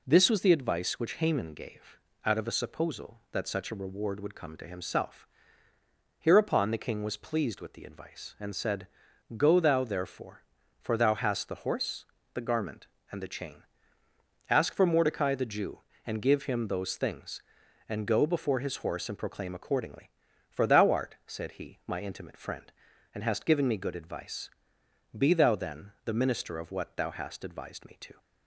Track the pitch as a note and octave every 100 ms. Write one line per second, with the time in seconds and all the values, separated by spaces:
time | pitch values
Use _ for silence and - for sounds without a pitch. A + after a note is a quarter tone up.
0 | - E3 - G#3+ G3 D#3+ A#2+ F2 F2+ -
1 | A#2 - E3 D3+ D#2+ D2+ C#2+ - - -
2 | _ _ A2 G#2+ A2 - A#2 - E3 B2+
3 | C#2 - _ G2+ - G2 - G#2 F#2+ F#2+
4 | G#2 G2 G2+ - D#2 D#2 E2 F2+ - D3+
5 | F#2+ - _ _ _ _ _ _ _ _
6 | _ _ D#3+ F#3+ G#3 B2+ G2+ A2 - G#2+
7 | G#2 - - D#3+ C#3 G2+ F2 - D#2 D#2
8 | - - - - G#2 G2+ A2+ G2+ G2 _
9 | _ _ _ A2 D3 F3+ D#3+ C3 B2 G2
10 | F#2 - F#2+ - _ _ _ _ - A2+
11 | A2+ G#2+ A2+ G2+ - F#2+ B2 A3 - -
12 | - _ _ - A#2 A#2 F#2+ - - _
13 | _ G2+ F#2+ - E2 D2 _ _ _ _
14 | _ _ _ _ _ B2 E3+ - F#3 E3
15 | D#3+ - C#3 C3 B2 G#2 F2+ - _ _
16 | - A2 A#2+ C#3+ - A#2+ A2 F#2 F#2 -
17 | A#2+ C#2+ - - _ _ _ _ - G#2+
18 | G#2 A2+ D3+ E3 - C3 C3+ - G2 F2
19 | - G#2 G2+ - F#2 F2+ - C3+ D2+ D2+
20 | - _ _ _ _ - A2+ C#3+ G3 F2
21 | - - - - E2 - C#2+ - - F2+
22 | G2+ F2+ E2+ - - D2 - _ _ _
23 | _ A2 A2 G#2+ - D3 C3+ G#2 F#2 E2+
24 | E2 C#2+ - - - _ _ _ _ _
25 | _ A2 C3+ E3+ C3+ G#2 F2+ D2+ G2+ _
26 | - A2 C3 A#2+ - E2 E2+ F#2+ F2 -
27 | E2 - D2+ - F#2 E2+ C#2 - - -
28 | - - _ _